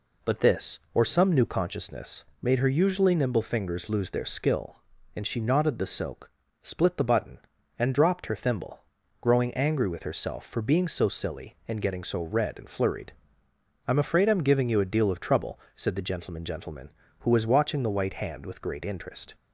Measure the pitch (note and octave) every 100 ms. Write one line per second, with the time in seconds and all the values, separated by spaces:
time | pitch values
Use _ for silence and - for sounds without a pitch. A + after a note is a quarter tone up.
0 | _ _ - A2 A#2+ F2 - - _ -
1 | A#2 - F#3+ D#3 A2+ G#2 F2 - - B1
2 | - - - _ - B2+ C3 C#3 G3 F#3+
3 | F#3+ F3 C3 A#2+ - A#2 F#2 F2 - G#2+
4 | F#2 - - - C#3+ F2+ G1+ - _ -
5 | - - G#2 A#2+ A2 C3+ D#3 A#2+ F#2+ -
6 | D#2+ A#1+ - _ _ _ - - F3+ -
7 | A#2+ A#2 - C2 _ _ _ - B2 C3
8 | E3 F3 - G#2+ B2 G#2+ - - _ _
9 | _ _ A#2 B2 A#2+ B2+ D3 D#3 G#2 E2+
10 | D#2 D#2 - B1 - A#2+ G#2+ E3 F3+ -
11 | G#2+ - F2+ C2+ C2+ _ - A2+ G2 F2+
12 | F2+ F#2 E2 G#2+ F#2+ - G#1+ - A#2+ B1+
13 | - - _ _ _ _ _ _ - C3
14 | C#3+ E3+ G3+ G3+ C#3 C#3 B2 A2 F#2+ G#2+
15 | G#2+ F#2 - B2+ - - - - - F#2+
16 | F2+ F2+ - E2 E2+ D#2+ E2+ D2 C2+ _
17 | _ _ - A#2 A2+ C3+ D3 D3 A#2 G2+
18 | F#2+ - F#2 C2+ E2+ - F2+ D2 F2 F#2
19 | - - - - _